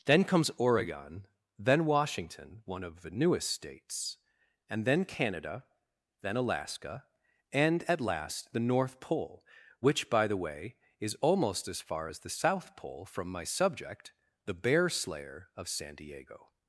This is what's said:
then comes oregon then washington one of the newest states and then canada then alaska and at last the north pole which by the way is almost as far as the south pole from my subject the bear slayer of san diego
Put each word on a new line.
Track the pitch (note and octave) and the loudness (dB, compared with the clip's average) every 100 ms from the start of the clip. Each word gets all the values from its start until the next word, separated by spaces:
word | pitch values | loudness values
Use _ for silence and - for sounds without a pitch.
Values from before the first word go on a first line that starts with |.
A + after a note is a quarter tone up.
then | - D#3 | 8 6
comes | F#3+ F#3 D3+ - | 8 4 4 2
oregon | B2 A2+ F2 D2 C#2+ F2 G2 _ _ - | 4 4 2 -6 -10 -14 -14 _ _ -2
then | G2+ D3 | 4 4
washington | D#3+ D3 D3 - E2 - C#2+ G2 | 6 2 2 -4 -8 -12 -16 -16
one | G2+ F#2 | -10 -8
of | F2+ E2+ | -8 -10
the | D#2+ | -10
newest | G#2 E3+ G#2+ - | 0 2 2 0
states | - D2+ C2+ _ - - - _ _ _ _ _ | -4 -8 -14 _ -8 -8 -10 _ _ _ _ _
and | G#2+ | -2
then | A2 D3+ | 2 2
canada | F#3+ - B2 F2 D2+ G#2+ _ _ _ _ _ _ | 0 -2 -2 -2 -6 -8 _ _ _ _ _ _
then | G2 | -2
alaska | A#2 A#2+ D#2 D2+ - D2 C3 _ _ _ _ _ | 0 0 -2 -4 -10 -10 -10 _ _ _ _ _
and | C#3 D#3 E3+ | 2 2 2
at | - E3+ | 0 0
last | A2+ E2 D2+ - - | 0 -2 -4 -10 -6
the | A#2+ | -2
north | A#2+ B2+ C3 - | 2 2 2 -6
pole | - D#3 E2 - _ - - _ | -4 -4 -4 -12 _ -20 -20 _
which | C3+ D3+ - | 4 4 2
by | A2+ G#2+ | 4 4
the | G2+ | 2
way | E2 D2 F#2+ _ _ _ | -2 -6 -12 _ _ _
is | G#2 | -6
almost | A#2 D3 G3 A#2 F#2 - | 2 2 4 2 0 -6
as | F2+ | -10
far | - D#2+ D#2+ | -6 -6 -6
as | - | -10
the | - | -10
south | - D#3 G3 - - | 0 0 0 -6 -14
pole | C#2 C2+ | -12 -12
from | F#2+ - F2+ | -10 -8 -6
my | F2+ | -6
subject | D#2+ - F#3+ B2 C#2 F2 - _ _ _ - | -6 0 0 0 -12 -14 -16 _ _ _ -10
the | |
bear | F2 A#2+ D#3 F3+ | -2 2 4 2
slayer | - - D2+ C#2 C#2+ F#2 - | -2 -4 -6 -10 -14 -16 -12
of | F#2 | -8
san | - D2+ D2 | -8 -10 -12
diego | D2+ C#2+ C2 A1+ - _ | -14 -14 -14 -20 -20 _